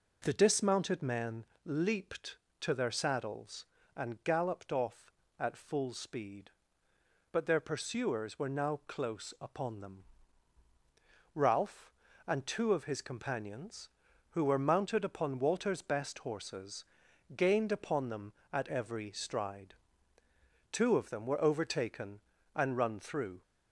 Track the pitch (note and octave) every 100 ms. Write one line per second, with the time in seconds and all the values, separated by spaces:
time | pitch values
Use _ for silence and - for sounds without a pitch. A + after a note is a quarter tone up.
0 | _ _ - C3+ G3+ - G3+ G3 F3+ F3+
1 | C3 A#2+ A#2 A2+ - _ E3 D3 F3+ G#3+
2 | - - - - _ _ - C3 B2 -
3 | D3 C3 G#2+ A2 A2 - - _ _ -
4 | B2 A2+ - E3 F3+ E3+ - C#3+ A#2 -
5 | - _ _ - B2 - - D3 C3 A#2
6 | - B2+ G2+ G2+ F#2+ _ _ _ _ _
7 | _ _ _ E3 D#3 D#3+ - D3+ - A#3
8 | A#3+ A2+ A2 - C#3 C#3 D3 D3 - -
9 | B2 A2 - - C3+ - B2+ G#2+ G2 F#2+
10 | - - - _ _ _ _ _ _ _
11 | _ - _ D#3 C3+ A#2 G3+ - - _
12 | _ - - D3 - - A3+ F3 - C3+
13 | - A#2+ - A#2+ G#2 G#2+ G3 - - _
14 | _ _ _ E3+ C#3+ C#3 C#3 F3 G3 A3
15 | F#3+ - D3 C3 C#3 F3+ G#3 F#3 - C#3+
16 | C#3 - C3+ G#2 - G2 F#2+ - - _
17 | _ _ _ C#3 F#3 G#3+ G#3+ G3+ - D3+
18 | B2+ G#2+ G2+ - _ C#3+ - C3+ G#2+ A2+
19 | G#2 - - B2 G2+ G2+ G2 - _ _
20 | _ _ _ _ _ _ _ - A#3+ E3+
21 | - A2 A#2 D3 D#3 D3+ E3 D3+ A2+ -
22 | G2+ G2+ _ _ _ - C3+ B2 A#2 G#2+
23 | - D3+ G#2 F#2 _ _ _